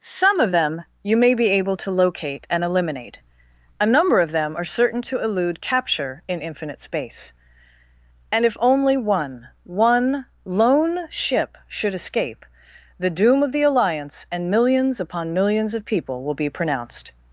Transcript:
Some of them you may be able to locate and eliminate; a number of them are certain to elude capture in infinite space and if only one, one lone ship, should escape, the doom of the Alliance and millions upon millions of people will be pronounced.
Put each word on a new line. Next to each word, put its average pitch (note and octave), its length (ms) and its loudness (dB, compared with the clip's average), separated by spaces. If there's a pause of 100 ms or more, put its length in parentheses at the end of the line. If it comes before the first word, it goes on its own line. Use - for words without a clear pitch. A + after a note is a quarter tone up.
Some F#4+ 360 2
of G3+ 140 2
them E3 340 0 (180)
you G#3 140 2
may A#3+ 180 4
be A3+ 140 2
able F#3+ 260 2
to G3 160 -6
locate F3+ 580 0
and E3+ 140 -2
eliminate; E3 560 -2 (640)
a G#3 60 2
number C4 340 4
of D#3 100 0
them D#3 240 0
are D#3+ 80 -4
certain A#3+ 380 0
to - 200 -4
elude F3+ 380 -2
capture D3+ 680 -4
in F3 120 -4
infinite D3+ 380 -10
space - 540 -6 (960)
and A#3 140 2
if A3+ 160 2
only C4+ 360 4
one, D3 520 -2 (160)
one A#3+ 600 2 (200)
lone D4+ 640 2
ship, - 480 -2 (100)
should G3+ 280 -4
escape, F3 500 -4 (520)
the F3+ 140 0
doom A#3 320 4
of C#4 80 0
the D4 120 0
Alliance F#3 680 0
and F3 180 -4
millions B3+ 520 2
upon E3 320 -6
millions G#3 420 0
of G#3+ 100 -6
people C3 380 -4
will C#3+ 120 -4
be D3 140 -2
pronounced. C3+ 640 -4 (220)